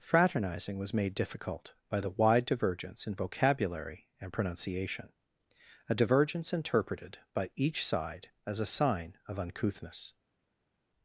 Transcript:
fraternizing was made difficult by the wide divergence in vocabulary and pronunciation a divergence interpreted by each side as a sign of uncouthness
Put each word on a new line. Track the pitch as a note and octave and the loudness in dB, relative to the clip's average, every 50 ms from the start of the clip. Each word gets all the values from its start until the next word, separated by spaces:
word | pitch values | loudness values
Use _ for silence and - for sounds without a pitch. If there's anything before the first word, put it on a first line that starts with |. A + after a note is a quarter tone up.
fraternizing | - - - E3 F3 F3+ - C3 G#2 F#2 F2 F2+ - - G2 G2 | 0 4 4 6 6 4 2 0 -2 -2 -2 -4 -4 -4 -4 -4
was | G2 G2 - | -4 -2 0
made | G#2+ G2+ F#2+ F#2+ | 0 0 0 0
difficult | - G2+ - - - - - E2 - _ - _ _ _ | -2 -2 -2 -4 -8 -6 -6 -8 -8 _ -20 _ _ _
by | _ - G2+ | _ -4 -2
the | G2 G2 | -2 -4
wide | F#2 - A2 A2 A2+ B2 B2 | 2 4 6 6 6 6 4
divergence | - C3+ A#2+ - G2 F2+ - - F2+ - - - | 2 -2 0 0 -2 -2 -2 -8 -12 -8 -6 -6
in | A2 G2+ | -6 -4
vocabulary | - G2 F2+ - - - C3+ C#3 C3 A2 F2 E2+ D#2+ D2+ D#2+ D#2 - _ _ _ _ | -4 -4 -6 0 2 2 2 4 2 -2 -4 -4 -6 -8 -10 -12 -14 _ _ _ _
and | G2 F#2 - | -12 -6 -2
pronunciation | - G2+ F2+ F2 - - G2 F2+ F#2 F#2+ F#2+ - - - - _ _ _ _ _ _ _ _ _ _ _ - - - _ - | -2 -2 0 0 -2 -2 -2 -2 -4 -4 -4 -6 -8 -10 -16 _ _ _ _ _ _ _ _ _ _ _ -20 -20 -20 _ -4
a | - | 2
divergence | G#2+ A#2 G2+ B2+ C#3 D3+ D3 - E3+ D#3+ - - | 2 4 4 6 4 4 2 0 -2 -2 0 -2
interpreted | E3 D3+ - - A2 G2 - G2 - - F2+ - - _ _ _ | -2 -2 2 2 2 2 2 -6 -8 -8 -16 -18 -20 _ _ _
by | - F#2+ - _ | -4 -4 -4 _
each | - C3+ D#3+ D#3 - - | 0 0 0 2 2 2
side | - - F2 D#2 D#2+ D#2+ F2+ - - _ _ _ | 2 2 2 -2 -4 -8 -12 -16 -20 _ _ _
as | G2+ G#2 G#2 | -4 -2 0
a | G#2+ | 4
sign | - - - D3+ C3+ G#2+ E2+ E2 E2 - _ _ | 4 4 6 4 2 2 0 -4 -10 -14 _ _
of | - G2+ G2 | -8 -6 -6
uncouthness | F2+ F2 - - - G2+ - - - F2 - - - - _ _ _ _ _ _ _ _ _ _ _ _ _ _ _ _ _ _ | -6 -6 -4 -2 -2 -2 -2 -2 -14 -12 -10 -10 -12 -12 _ _ _ _ _ _ _ _ _ _ _ _ _ _ _ _ _ _